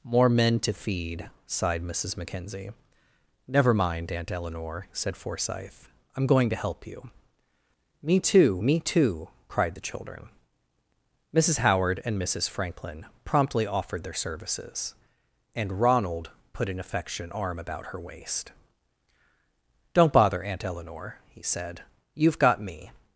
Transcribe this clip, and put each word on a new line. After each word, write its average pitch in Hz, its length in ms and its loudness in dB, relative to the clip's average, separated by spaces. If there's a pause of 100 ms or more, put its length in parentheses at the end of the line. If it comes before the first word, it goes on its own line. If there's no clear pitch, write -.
"More 120 260 6
men 117 320 4
to 107 120 -2
feed," 85 560 -6 (160)
sighed 85 380 -2
Missus 85 340 -6
Mackenzie. 98 540 -10 (760)
"Never 127 260 4
mind, 87 380 0
Aunt 85 200 -6
Eleanor," 82 600 -8
said - 240 -6
Forsyth, - 720 -8 (260)
"I'm 135 100 0
going 127 240 6
to 104 60 0
help - 320 -6
you." - 240 -14 (880)
"Me, 170 180 4
too! 117 440 6
Me, 143 180 2
too!" 98 500 0 (200)
cried 90 260 0
the - 80 -16
children. - 480 -12 (1040)
Missus 160 260 4
Howard 95 460 2
and 107 140 -2
Missus 92 280 -4
Franklin 85 600 -8 (180)
promptly 135 400 2
offered 98 380 -4
their 90 100 -10
services, - 800 -8 (600)
and 101 260 -4
Ronald 104 480 2 (240)
put 110 160 -2
an 92 100 -4
affectionate 87 540 -8
arm 92 260 -4
about 82 280 -8
her 90 120 -10
waist. 78 520 -10 (1400)
"Don't 170 180 8
bother, 98 300 6
Aunt 95 220 -6
Eleanor," 85 640 -8
he - 140 -20
said; 87 420 -8 (300)
"you've 151 260 2
got 123 220 4
me." 87 300 -10 (240)